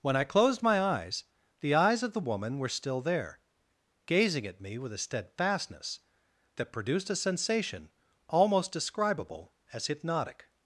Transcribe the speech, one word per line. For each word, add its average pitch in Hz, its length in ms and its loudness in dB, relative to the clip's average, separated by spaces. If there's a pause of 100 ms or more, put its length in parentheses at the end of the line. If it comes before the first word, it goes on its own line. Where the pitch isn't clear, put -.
When 135 140 0
I 135 80 2
closed 226 400 4
my 214 180 4
eyes, 117 440 -2 (340)
the 147 160 2
eyes 214 260 4
of 240 120 -4
the 226 60 -2
woman 120 380 -2
were 131 120 -2
still 131 320 -4
there, 143 380 -4 (640)
gazing 170 420 2
at 92 120 -10
me 98 180 -8
with 127 140 -6
a 104 60 -8
steadfastness - 1000 -4 (560)
that - 160 -4
produced 127 380 -2
a 196 60 -2
sensation 185 760 -2 (360)
almost 190 440 4
describable 135 800 -4 (200)
as 117 160 -6
hypnotic. 151 600 -4 (180)